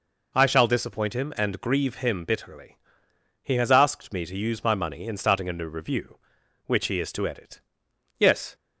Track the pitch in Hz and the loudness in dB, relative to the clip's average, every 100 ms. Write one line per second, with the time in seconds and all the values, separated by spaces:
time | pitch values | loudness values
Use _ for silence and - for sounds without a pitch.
0 | _ _ _ 127 135 135 117 120 113 107 | _ _ _ 4 6 6 4 2 0 -2
1 | 107 117 147 117 104 92 117 139 139 - | -2 -2 -6 -2 -2 -2 -2 0 0 -2
2 | 127 95 85 110 - 73 71 _ _ _ | -2 -2 -2 -4 -4 -16 -18 _ _ _
3 | _ _ _ _ - 123 120 131 143 - | _ _ _ _ -4 -2 4 6 6 0
4 | - 95 82 95 110 110 117 104 85 73 | -8 -6 -4 -4 -4 -2 0 0 -2 -6
5 | 107 101 107 98 90 87 80 80 82 131 | -8 -2 0 2 0 -4 -6 -6 -4 -6
6 | - - _ _ _ _ - 120 - 92 | -6 -20 _ _ _ _ -2 -2 0 -4
7 | 82 - 95 - - - _ _ _ _ | -4 -4 -4 -6 -18 -20 _ _ _ _
8 | _ _ 202 - - - _ _ | _ _ 2 2 -4 -16 _ _